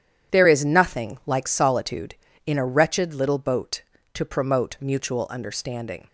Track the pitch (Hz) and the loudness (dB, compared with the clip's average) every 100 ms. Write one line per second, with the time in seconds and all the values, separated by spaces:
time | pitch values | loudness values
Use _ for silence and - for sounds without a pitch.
0 | _ _ _ 190 180 143 143 170 175 127 | _ _ _ 6 8 6 4 4 2 -2
1 | 110 139 - 135 - - 139 123 - - | -10 -10 -4 -2 -2 0 2 2 -4 -8
2 | - - _ _ - 147 127 131 156 - | -10 -14 _ _ -4 -2 0 2 2 0
3 | 175 143 135 143 135 127 - - _ _ | -4 -2 -2 0 0 -2 -4 -12 _ _
4 | _ - 165 - 135 135 113 - 139 135 | _ -8 -4 -2 0 0 -2 -6 -4 -4
5 | - 123 104 123 107 - - 123 117 87 | -2 -4 -4 -8 -10 -10 -10 -10 -10 -12
6 | - | -12